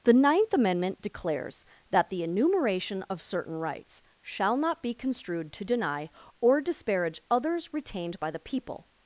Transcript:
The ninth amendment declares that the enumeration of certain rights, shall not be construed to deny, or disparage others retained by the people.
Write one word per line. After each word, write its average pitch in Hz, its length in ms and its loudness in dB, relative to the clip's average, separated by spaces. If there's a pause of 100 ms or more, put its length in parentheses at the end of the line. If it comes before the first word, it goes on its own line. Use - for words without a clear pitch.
The 233 100 8
ninth 294 400 6
amendment 185 480 2
declares - 600 -4 (280)
that 180 180 2
the 180 140 -4
enumeration 202 800 0
of 180 180 -6
certain - 340 -2
rights, - 460 -6 (200)
shall 208 340 0
not 302 260 -2
be 240 120 -4
construed 170 600 -4
to - 120 -10
deny, 160 440 -2 (300)
or 262 220 6
disparage 190 680 -2
others 311 440 -2
retained 175 460 -6
by 156 120 -4
the 156 80 -10
people. - 480 -8 (180)